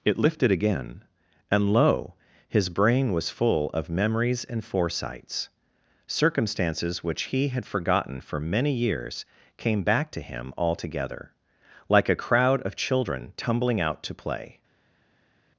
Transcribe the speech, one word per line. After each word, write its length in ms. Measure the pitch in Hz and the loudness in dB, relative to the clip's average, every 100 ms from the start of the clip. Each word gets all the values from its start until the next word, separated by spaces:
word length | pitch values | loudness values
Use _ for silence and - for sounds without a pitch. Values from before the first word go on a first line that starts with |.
It 140 | 104 101 | 0 2
lifted 340 | 139 - 120 | 2 4 2
again, 520 | 90 104 80 58 78 _ _ _ _ _ | 4 2 0 -6 -14 _ _ _ _ _
and 200 | 104 101 | 2 4
lo! 440 | 107 147 67 62 - _ _ _ | 4 4 2 -4 -16 _ _ _
his 200 | 110 90 | 0 0
brain 440 | 87 107 127 135 | 2 4 4 2
was 160 | 87 - | 0 -2
full 400 | - 120 82 73 | 0 2 2 0
of 180 | 82 80 | -2 -2
memories 580 | 92 107 113 120 123 | -2 0 0 0 -2
and 200 | - 117 | -4 -8
foresights. 840 | - 95 85 - 58 60 - - - _ _ _ _ _ - | -4 0 0 -2 -8 -10 -10 -10 -10 _ _ _ _ _ -10
Circumstances 960 | - 160 - 110 - 85 78 87 87 | 0 2 2 -2 0 -2 0 -4 -4
which 200 | 82 78 | -4 -4
he 240 | - 131 139 | -4 -2 -2
had 180 | 123 - | -4 -4
forgotten 520 | 101 87 92 - 67 | -4 0 0 0 -10
for 200 | - 76 | -6 -4
many 320 | 80 104 147 | -2 0 0
years 540 | 127 117 71 57 - - _ _ - | 0 0 0 -6 -12 -16 _ _ -4
came 260 | 113 107 | 0 0
back 260 | 95 117 156 | 2 2 0
to 100 | - | -8
him 320 | 71 60 64 - | -8 -10 -8 -2
altogether, 760 | 82 82 85 73 67 60 - _ _ _ _ - _ | -2 0 -4 -4 -6 -8 -14 _ _ _ _ -20 _
like 220 | 104 143 | 4 6
a 60 | |
crowd 480 | - - 120 127 135 | 0 2 2 2 0
of 120 | 98 | -2
children 580 | - - 131 120 65 60 - | -6 -2 0 0 -4 -8 -6
tumbling 420 | - 117 123 113 | -2 0 2 2
out 220 | 80 76 | 0 -2
to 120 | - | -8
play. 420 | - - 57 55 - _ _ _ _ _ _ _ _ _ | -8 -6 -6 -8 -18 _ _ _ _ _ _ _ _ _